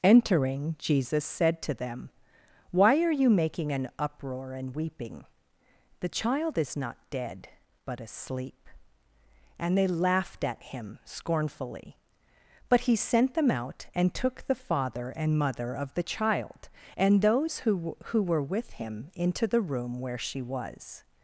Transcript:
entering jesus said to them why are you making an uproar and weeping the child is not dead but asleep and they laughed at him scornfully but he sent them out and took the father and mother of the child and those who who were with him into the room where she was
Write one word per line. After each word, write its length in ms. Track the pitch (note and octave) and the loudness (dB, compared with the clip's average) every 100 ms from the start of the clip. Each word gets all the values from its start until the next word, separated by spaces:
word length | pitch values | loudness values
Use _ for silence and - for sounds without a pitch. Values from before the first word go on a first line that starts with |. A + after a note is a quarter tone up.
entering 720 | F#3 A#3+ - E3+ C3 C3+ D3+ D#3+ | 10 8 8 2 2 -2 -6 -6
jesus 440 | - C#3+ B2 D3+ | 2 2 2 -2
said 380 | - - E3 E3 | -4 2 2 2
to 140 | - | -4
them 340 | C#3 B2 A#2+ C3 _ _ _ _ _ _ | -4 -6 -8 -12 _ _ _ _ _ _
why 320 | F3 G#3 D4 | 4 6 6
are 80 | E4+ | 2
you 180 | D4 C4 | 4 4
making 420 | G3+ D#3+ - D3 | 6 4 0 -2
an 180 | C#3 C3 - | -2 -4 -4
uproar 540 | D3+ - C3+ B2+ C3 | -6 -6 -8 -8 -8
and 200 | C3 C3 | -8 -6
weeping 520 | C3 D#3+ - A#2 D2+ - _ _ _ _ _ _ _ | -4 -6 -6 -12 -12 -18 _ _ _ _ _ _ _
the 100 | F3+ | -6
child 480 | - A3 C#4 D#4+ A3 | -2 -2 0 0 -2
is 180 | D3 | -2
not 220 | D3 B2+ - _ | -4 -6 -8 _
dead 380 | C3 A#2+ F#2+ - _ _ _ | -6 -6 -10 -16 _ _ _
but 160 | - A#2+ | -10 -10
asleep 680 | A2+ - - B2+ C3 _ - - - _ _ _ _ _ _ - | -10 -14 -8 -6 -6 _ -20 -20 -20 _ _ _ _ _ _ -8
and 180 | F3 F#3+ | 0 2
they 100 | F#3+ | 2
laughed 560 | E3+ F3+ F#3 F#3 - | 2 2 2 -2 -4
at 200 | C#3 A#2+ | -4 -4
him 340 | - B2+ G#2+ G#2+ | -12 -12 -10 -14
scornfully 920 | - - - D#3+ D3+ - B2 A2 - - _ _ _ _ _ _ - | -14 -10 -2 -2 -2 -4 -10 -10 -16 -20 _ _ _ _ _ _ 2
but 140 | B3 | 2
he 140 | - | 4
sent 400 | A3+ - A#3 B3+ | 0 2 2 2
them 160 | D#4+ C#4+ | 2 0
out 340 | B2+ B2+ - - | 0 -4 -12 -8
and 200 | F3 F3+ | 0 0
took 340 | - B3+ - - | 2 -2 -2 -4
the 80 | |
father 560 | B3+ - D3+ C3 B2 B2 | -4 0 0 0 -4 -8
and 260 | - D#3 D3+ | -2 0 2
mother 380 | C#3+ B2 A#2+ | 0 -2 -6
of 180 | B2+ C#3+ | -4 -4
the 100 | - | -4
child 680 | - - A3 E3 - - - - - | -4 -2 0 0 -4 -14 -20 -20 -16
and 260 | - G3 G3+ | 0 4 6
those 380 | G#3 A#3+ D#4+ - | 6 4 0 -2
who 380 | A#3 F#3+ E3 - | 0 0 -2 -8
who 180 | - A3+ | -2 0
were 200 | F#3 D#3+ | 2 0
with 300 | C#3 G3 - | 0 -4 -6
him 380 | - - G#2+ D3 | -10 -8 -8 -10
into 320 | - F3+ - G#3+ | -2 -2 0 0
the 140 | A#3 | 0
room 380 | F3+ C3 B2 B2 | 0 -4 -4 -6
where 200 | B2+ B2 | -6 -6
she 220 | - C#3 | -6 -6
was 640 | A#2+ C3 G2+ - - - _ _ | -6 -6 -6 -12 -18 -20 _ _